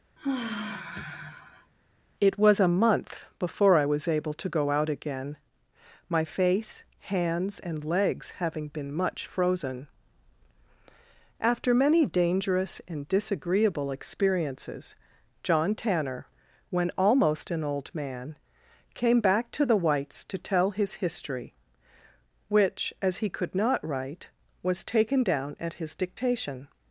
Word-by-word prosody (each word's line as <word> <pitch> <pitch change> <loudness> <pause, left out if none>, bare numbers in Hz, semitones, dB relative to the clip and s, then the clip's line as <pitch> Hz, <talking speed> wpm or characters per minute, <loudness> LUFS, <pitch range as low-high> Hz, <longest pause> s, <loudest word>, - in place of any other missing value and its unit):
It 200 0 +4
was 210 -1 +7
a 190 - +6
month 205 +5 +2
before 185 0 +5
I 145 - +3
was 150 +3 -1
able 155 -1 0
to 185 +4 -6
go 145 -3 +1
out 150 +1 +2
again, 145 -1 -5 0.7
my 165 -2 +2
face, 185 +6 0 0.2
hands, 180 +1 -2
and 160 -4 -6
legs 180 +6 0
having 160 -4 -4
been 145 -2 -7
much 180 +4 -2
frozen. 155 -8 -1 1.5
After 240 +2 +2
many 295 +6 +5
dangerous 185 -1 +1
and 150 -5 -7
disagreeable 195 -5 +1
experiences, 175 0 -3 0.5
John 165 +5 +2
Tanner, 160 - -2 0.4
when 180 -2 0
almost 190 - +3
an 165 -2 -2
old 145 -1 -4
man, 140 -1 -6 0.6
came 240 0 +3
back 210 +4 +3
to 290 - +2
the 235 -5 +4
whites 145 -6 -1
to 190 - -5
tell 185 +2 +1
his 205 0 -1
history, 145 -8 -5 1.0
which, 205 -2 +3
as 185 -2 0
he 210 - -1
could 180 +1 -5
not 220 +7 +2
write, 140 +1 -5 0.3
was 180 0 -1
taken 240 +4 +3
down 140 - -1
at 170 -1 -5
his 160 -3 -6
dictation. 185 - -2
175 Hz, 125 wpm, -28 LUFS, 150-200 Hz, 1.5 s, was